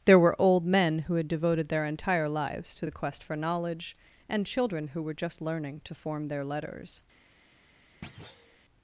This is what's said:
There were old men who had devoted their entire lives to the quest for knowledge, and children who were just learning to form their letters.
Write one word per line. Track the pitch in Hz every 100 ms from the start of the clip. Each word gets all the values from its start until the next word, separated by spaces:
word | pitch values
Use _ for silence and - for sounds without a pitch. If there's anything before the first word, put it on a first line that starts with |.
There | - 185
were | 170 -
old | 185 185
men | 170 190 170 156
who | 156
had | 170 151
devoted | 160 170 165 156
their | 156
entire | 151 156 - 180 151
lives | 151 143 - -
to | -
the | 156
quest | - 147 -
for | -
knowledge, | 151 160 175 170 165 175 - _ _ -
and | 214 190
children | - 240 165 151
who | 165
were | 156
just | 151 165 -
learning | 156 160 143 151
to | -
form | 160 156 151 151
their | 143
letters. | 143 147 151 - - - _ _ _ _ _ _ _ _ _ _ - - - - _ _ _ _